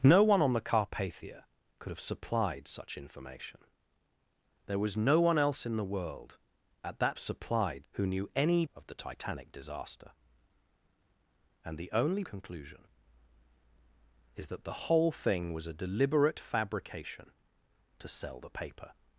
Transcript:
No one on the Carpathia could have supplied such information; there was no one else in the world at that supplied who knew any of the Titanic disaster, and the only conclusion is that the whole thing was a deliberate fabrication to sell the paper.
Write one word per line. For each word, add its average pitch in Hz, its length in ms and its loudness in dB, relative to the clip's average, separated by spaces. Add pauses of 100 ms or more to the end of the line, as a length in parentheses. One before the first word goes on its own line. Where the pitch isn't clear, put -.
No 175 200 12
one 208 180 6
on 135 120 6
the 117 80 2
Carpathia - 800 -2 (340)
could - 140 -8
have 87 100 -6
supplied 95 680 -2
such - 280 -10
information; - 640 -12 (1080)
there 98 120 0
was 101 180 0
no 127 220 4
one 170 180 4
else 143 300 0
in 117 80 -2
the 101 160 -2
world 82 460 -6 (480)
at - 160 -6
that 135 180 0
supplied 95 760 -2
who 101 140 0
knew 95 280 -2
any 170 400 2
of - 120 -18
the - 80 -14
Titanic - 580 -8
disaster, - 600 -10 (1500)
and 80 120 -6
the 85 140 -8
only 165 320 2
conclusion 85 640 -10 (1500)
is - 80 -10
that - 180 -10
the - 240 -8
whole 165 240 4
thing 87 400 0
was 80 160 -4
a 80 60 -8
deliberate 139 640 2
fabrication - 920 -6 (680)
to - 100 -10
sell 65 320 -6
the 67 100 -12
paper. - 440 -10 (240)